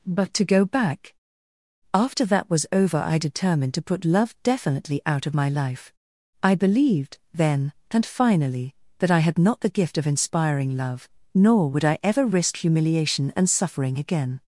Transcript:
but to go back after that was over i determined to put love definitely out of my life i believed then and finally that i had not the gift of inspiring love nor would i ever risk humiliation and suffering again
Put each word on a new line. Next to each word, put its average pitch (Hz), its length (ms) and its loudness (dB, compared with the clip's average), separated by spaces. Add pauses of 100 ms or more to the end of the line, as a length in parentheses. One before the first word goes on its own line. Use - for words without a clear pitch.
but 185 300 -2
to 202 100 2
go 196 200 4
back 190 480 -4 (800)
after 240 320 0
that 190 240 0
was 160 220 0
over 190 260 0
i 160 220 -2
determined 156 560 -2
to 165 80 -6
put 180 220 -6
love 196 360 0
definitely 147 640 -2
out 147 220 -2
of 147 80 -6
my 143 160 0
life 135 420 -6 (500)
i 190 140 4
believed 196 640 0 (160)
then 147 400 0 (180)
and 226 140 2
finally 139 680 0 (260)
that 180 120 2
i 165 80 4
had 160 180 2
not 196 220 2
the 214 100 -2
gift 180 280 -2
of 151 100 -2
inspiring 143 720 -2
love 127 320 -8 (240)
nor 202 360 4
would 147 140 0
i 151 180 2
ever 214 240 0
risk 185 320 0
humiliation 160 800 0
and 185 140 2
suffering 135 480 -2
again 139 420 -4 (180)